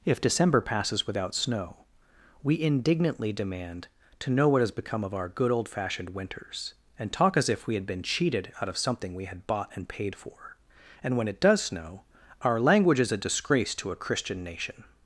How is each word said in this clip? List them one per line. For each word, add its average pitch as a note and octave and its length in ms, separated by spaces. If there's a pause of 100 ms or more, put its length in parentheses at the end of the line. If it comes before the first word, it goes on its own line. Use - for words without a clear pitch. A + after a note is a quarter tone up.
If C#3+ 180
December C#3+ 400
passes G#2+ 440
without G2 300
snow, G#2+ 500 (560)
we D3+ 180
indignantly D3+ 720
demand F2+ 560 (320)
to - 120
know C#3 180
what C#3 120
has G#2+ 100
become - 320
of G2 100
our F#2 160
good A#2+ 220
old A#2 180
fashioned F#2 400
winters, - 640 (240)
and A2 160
talk F#3 240
as B2+ 120
if - 180
we A#2 80
had G2 100
been F#2+ 160
cheated A#2+ 580
out G2 100
of F2+ 100
something F#2 340
we F#2+ 120
had F2+ 200
bought G#2 300
and F2+ 120
paid G2+ 280
for; - 420 (460)
and B2+ 140
when A2+ 100
it G2 120
does G3+ 220
snow, E2+ 400 (400)
our A#2 180
language E3 400
is A#2+ 120
a A2 60
disgrace A#2 580
to - 160
a F2 100
Christian - 420
nation. - 420 (200)